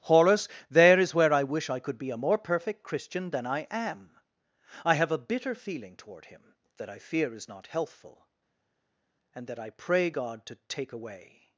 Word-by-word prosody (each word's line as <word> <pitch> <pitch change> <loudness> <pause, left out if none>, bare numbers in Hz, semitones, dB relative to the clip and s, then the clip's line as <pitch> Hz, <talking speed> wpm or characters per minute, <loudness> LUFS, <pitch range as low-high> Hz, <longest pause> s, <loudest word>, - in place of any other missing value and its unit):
"Horace, 190 +6 +6 0.2
there 175 +3 +9
is 185 -3 +2
where 160 -2 +5
I 145 -1 +4
wish 150 +3 -4
I 130 -1 -3
could 140 +2 -8
be 135 - -7
a 120 - -6
more 200 - +1
perfect 205 +3 -4
Christian 180 -3 -7
than 140 -6 -5
I 145 +4 -4
am. 210 - -7 0.7
I 165 0 +4
have 165 +1 +1
a 160 - +1
bitter 250 - -5
feeling 195 - -11
toward - - -19
him, - - -26 0.2
that - - -11
I 100 - -14
fear 160 -3 -3
is 110 -3 -13
not 95 -1 -17
healthful, 165 -1 -9 1.1
and 125 -1 -13
that 120 -2 -10
I 110 -1 -11
pray 175 - 0
God 115 -8 -8
to - - -14
take 135 -3 -7
away. 115 -3 -16
160 Hz, 190 wpm, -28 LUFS, 120-180 Hz, 1.1 s, there